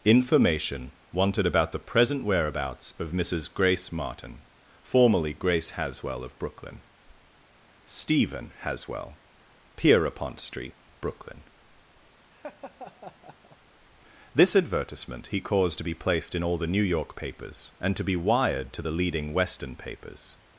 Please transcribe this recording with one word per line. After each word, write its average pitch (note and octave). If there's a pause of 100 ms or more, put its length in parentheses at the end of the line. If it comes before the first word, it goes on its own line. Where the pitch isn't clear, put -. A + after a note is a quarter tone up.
Information F#2+ (180)
wanted F#2+
about E2
the -
present B2
whereabouts D2
of D#2+
Missus F2
Grace F#2
Martin, B1 (420)
formerly G#2
Grace E2+
Haswell C2+
of -
Brooklyn. - (1040)
STEPHEN E2+ (100)
HASWELL, A#1+ (580)
Pierrepont D#2
Street, - (280)
Brooklyn. - (3000)
"This F3
advertisement D#2+
he G2
caused F#2
to D#2+
be E2
placed E2+
in E2+
all F2
the E2
New G2
York E2+
papers - (100)
and F#2+
to G2
be F#2
wired E2+
to -
the D#2
leading D#2
Western D#2
papers. - (200)